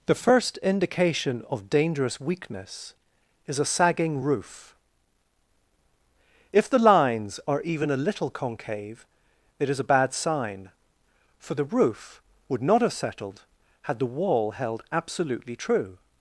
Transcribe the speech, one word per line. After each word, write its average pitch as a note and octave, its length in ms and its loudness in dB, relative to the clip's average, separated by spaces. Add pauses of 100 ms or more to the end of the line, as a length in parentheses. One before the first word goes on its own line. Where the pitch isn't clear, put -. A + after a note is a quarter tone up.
The E3 80 4
first - 420 2
indication F3 920 0
of G2+ 180 -8
dangerous D3 500 0
weakness C3 760 -8 (520)
is C3+ 120 -4
a C#3+ 60 2
sagging E3 580 0
roof. - 560 -4 (1800)
If G#3 160 4
the C4 100 4
lines C3 680 6
are C#3+ 160 0
even D3+ 300 -2
a C3+ 60 2
little D3 320 -2
concave, A2 760 -8 (540)
it C#3 100 0
is C3+ 80 -2
a C3+ 60 -4
bad C3 300 4
sign, G#2 560 -4 (680)
for - 160 -12
the C#3+ 120 -2
roof E3 560 0 (260)
would B2 140 -2
not G#3 200 4
have G#3+ 120 0
settled G2+ 480 -8 (400)
had B2+ 180 -6
the C3 60 2
wall B2 460 -2
held A2+ 400 -6
absolutely C#3+ 640 -4
true. A#2 440 -4 (240)